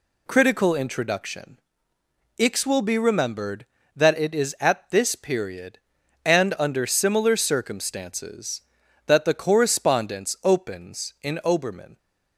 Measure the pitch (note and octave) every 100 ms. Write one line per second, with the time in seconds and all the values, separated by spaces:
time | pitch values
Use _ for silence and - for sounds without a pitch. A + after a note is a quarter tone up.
0 | _ _ - B3+ C4+ - F#3 D#3 C3 -
1 | A2 G2 - - - - _ _ _ _
2 | _ _ _ - A#3+ - C4 C4+ G#3 A3+
3 | A3+ G3+ B2 G#2 G2+ G2+ - _ _ C3+
4 | D#3 D#3 D#3 D#3+ C#3 - D3+ F#3+ _ F#3
5 | A#3+ - - B2 G2 F#2 F2+ _ _ _
6 | _ _ D#3+ E3+ F#3+ E3+ D3 C3 B2 -
7 | G3 G#3+ A3 A3 - C#3+ - G2+ - G2
8 | F2+ - - - - - _ _ _ _
9 | - D3+ - - - G#3 A#3 - D#3+ B2+
10 | G#2+ G2 G2 - F#3+ F#3 - F2+ F2+ -
11 | - _ C#3+ C#3+ D#3+ F3 C3 F2+ - -
12 | _ _ _